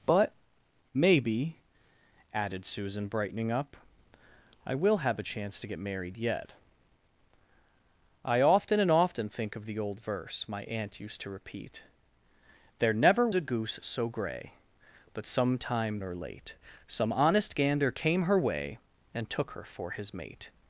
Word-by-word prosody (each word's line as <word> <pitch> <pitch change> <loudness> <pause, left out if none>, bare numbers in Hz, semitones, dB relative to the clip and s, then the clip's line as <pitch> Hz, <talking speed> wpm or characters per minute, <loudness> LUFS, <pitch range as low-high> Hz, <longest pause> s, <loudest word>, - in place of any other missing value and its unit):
But - - +5 0.6
maybe," 140 -2 +4 0.8
added 95 -3 -3
Susan, 100 0 -3
brightening 110 +1 -2
up, 140 +4 -3 0.9
"I 130 - -2
will 205 +9 +4
have 130 - 0
a - - -4
chance 105 -2 -5
to 120 - -9
get 105 - -7
married 95 -2 -6
yet. 115 0 -3 1.7
I 120 +1 +3
often 205 +7 +6
and 195 -5 +4
often 160 -10 +4
think 110 0 -6
of 110 -2 -10
the 110 -1 -6
old 100 0 -5
verse 105 -3 -5
my 100 -2 -7
aunt 110 -2 -6
used 105 +1 -10
to - - -7
repeat: 95 -1 -12 1.0
There 115 -1 +4
never 200 - +6
a 185 - +4
goose 115 - -3
so 120 -2 0
gray 115 - -6 0.6
but - - -8
sometime 120 -4 +1
or 90 -2 -6
late 90 - -10 0.3
Some 110 - +3
honest 165 +10 +4
gander 140 -2 +3
came 170 +3 +1
her 195 +2 +5
way 70 - -2 0.3
and - - -5
took - - -2
her - - -11
for - - -9
his 105 0 -6
mate! - - -11
115 Hz, 150 wpm, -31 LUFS, 105-145 Hz, 1.7 s, often